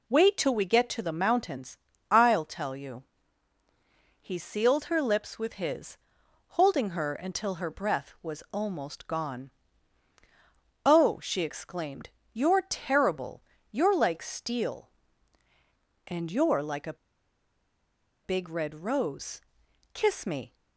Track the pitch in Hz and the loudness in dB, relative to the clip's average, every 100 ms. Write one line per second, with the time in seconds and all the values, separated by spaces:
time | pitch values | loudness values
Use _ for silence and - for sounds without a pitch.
0 | _ 269 392 - 277 226 190 226 240 - | _ 6 6 4 0 0 4 2 2 -4
1 | 175 160 196 240 - 139 - - _ _ | -4 0 2 0 -2 -10 -12 -20 _ _
2 | _ 220 240 202 151 - 143 135 139 123 | _ 6 6 4 0 -6 -6 -6 -8 -12
3 | _ _ _ _ _ _ _ _ _ _ | _ _ _ _ _ _ _ _ _ _
4 | _ _ - 180 - 208 226 294 - 330 | _ _ -8 -8 -6 2 4 2 0 0
5 | 262 208 - - 226 - 165 131 147 - | 2 0 -2 -8 -8 -4 -4 -4 -10 -20
6 | _ _ _ _ _ - 381 320 208 170 | _ _ _ _ _ 4 4 4 -2 -2
7 | 147 143 190 - 214 175 170 156 202 156 | -4 -4 -8 -6 -6 -4 -6 -4 -2 -2
8 | - - 165 147 - 208 214 170 143 - | -4 -12 -10 -10 -8 -6 -4 -6 -10 -12
9 | - 160 151 123 135 _ _ _ _ _ | -6 -4 -4 -8 -12 _ _ _ _ _
10 | _ _ _ _ _ _ _ _ - 320 | _ _ _ _ _ _ _ _ 6 6
11 | 262 - - 190 156 - - 180 151 139 | 6 0 -6 -4 -4 -6 -10 -8 -8 -10
12 | 151 _ _ 220 294 381 381 - - 285 | -16 _ _ 0 2 2 0 -10 2 4
13 | 233 151 120 - _ _ _ 214 349 311 | 4 0 -8 -12 _ _ _ 0 2 4
14 | 202 165 - - - 240 175 117 - _ | 2 0 -10 -12 -6 -2 -2 -6 -16 _
15 | _ _ _ _ _ _ _ _ _ _ | _ _ _ _ _ _ _ _ _ _
16 | - 175 165 202 330 156 151 147 160 151 | -10 -8 -4 0 2 2 -2 -6 -8 -14
17 | _ _ _ _ _ _ _ _ _ _ | _ _ _ _ _ _ _ _ _ _
18 | _ _ - 185 175 165 151 151 180 277 | _ _ -6 -4 -4 -6 -6 -6 -4 -2
19 | 180 139 - - _ _ _ _ _ - | -2 -4 -12 -14 _ _ _ _ _ 0
20 | 427 - 208 143 110 _ _ | 0 0 -6 -6 -8 _ _